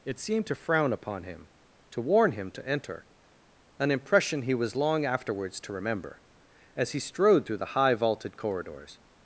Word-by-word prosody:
It 135 Hz, -, -6 dB
seemed 220 Hz, 0 st, -1 dB
to -, -, -2 dB
frown 155 Hz, -5 st, +2 dB
upon 100 Hz, -4 st, -7 dB
him, 90 Hz, -3 st, -14 dB, 0.4 s
to 120 Hz, -, -5 dB
warn 210 Hz, -, +5 dB
him 95 Hz, -3 st, -8 dB
to -, -, -13 dB
enter, -, -, -4 dB, 0.7 s
an 140 Hz, +1 st, +1 dB
impression 140 Hz, +2 st, +3 dB
he 130 Hz, +2 st, 0 dB
was 120 Hz, -2 st, -1 dB
long 150 Hz, +2 st, +1 dB
afterwards 110 Hz, -8 st, -3 dB
to 105 Hz, -, -10 dB
remember, 100 Hz, -2 st, -5 dB, 0.5 s
as -, -, -1 dB
he 145 Hz, -, -3 dB
strode 165 Hz, +10 st, +4 dB
through 110 Hz, -, -4 dB
the -, -, -5 dB
high 135 Hz, -1 st, +6 dB
vaulted 115 Hz, -2 st, -1 dB
corridors. -, -, -7 dB
130 Hz, 175 wpm, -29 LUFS, 110-155 Hz, 0.7 s, high